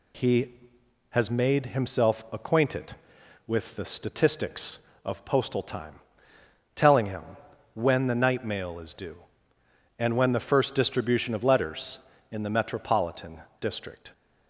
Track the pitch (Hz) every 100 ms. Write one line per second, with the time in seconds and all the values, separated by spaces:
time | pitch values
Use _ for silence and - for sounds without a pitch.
0 | _ - 123 120 117 - - _ _ _
1 | _ 120 113 120 127 139 123 123 123 -
2 | 110 107 - 107 - 160 143 85 - -
3 | _ - - - - 113 - - 95 -
4 | 107 - 156 - 101 - - - _ _
5 | - - - 135 117 101 - 92 78 73
6 | _ _ _ - _ _ _ - 151 139
7 | 101 92 - - - - _ 110 123 131
8 | 131 120 131 127 113 101 90 85 82 -
9 | 87 82 - _ _ _ _ _ _ -
10 | 117 117 127 120 - 139 - - 123 127
11 | 117 120 - 110 123 131 80 78 - -
12 | _ _ _ 110 104 113 110 110 - 110
13 | 85 - 85 78 - _ 107 - - -
14 | - _ _ _